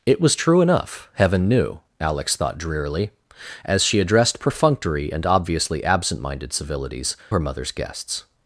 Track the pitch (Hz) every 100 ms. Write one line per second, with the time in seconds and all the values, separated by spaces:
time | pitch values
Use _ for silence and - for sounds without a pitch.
0 | - 139 160 - - 175 175 165 - -
1 | - - 95 92 95 123 64 - _ _
2 | 78 76 - - 71 78 82 76 71 78
3 | 101 _ _ - - - - 95 - 104
4 | 92 107 117 - 143 - 156 139 87 73
5 | 71 80 87 92 87 80 - 78 - 92
6 | - - 65 71 71 - 73 73 65 60
7 | 65 - - 95 73 65 65 - 67 -
8 | - - - _